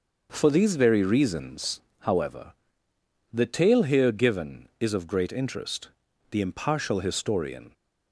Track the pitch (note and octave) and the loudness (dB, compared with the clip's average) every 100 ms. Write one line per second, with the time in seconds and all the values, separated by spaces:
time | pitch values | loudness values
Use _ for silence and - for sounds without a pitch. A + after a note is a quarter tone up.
0 | _ _ _ - D3+ D3 G#3+ D#3+ A#2+ A2 | _ _ _ 2 4 4 2 4 4 4
1 | F#2+ A#2+ C3+ E2 C2 C#2+ - - _ _ | 4 2 2 -2 -8 -10 -10 -10 _ _
2 | - F2+ C#2+ B1 - _ _ _ _ _ | -2 0 -2 -8 -18 _ _ _ _ _
3 | _ _ _ A2+ A#2+ - F3+ B3 D3 C#3 | _ _ _ -2 -2 2 4 4 4 4
4 | B2+ G#2 B2 F#2+ D2 C2 - _ A2+ G2+ | 4 4 0 0 -6 -12 -20 _ -2 -2
5 | E2+ G2 F2+ A#2+ C3 - - - - _ | -2 -2 -2 -4 -6 -6 -8 -10 -12 _
6 | _ _ _ G#2+ F#2+ - - D3+ - G2+ | _ _ _ -2 -2 -4 -2 -2 -2 -2
7 | F2+ - - G2 D2 B1+ A1+ _ _ _ | -2 -4 -4 -4 -4 -10 -18 _ _ _
8 | _ | _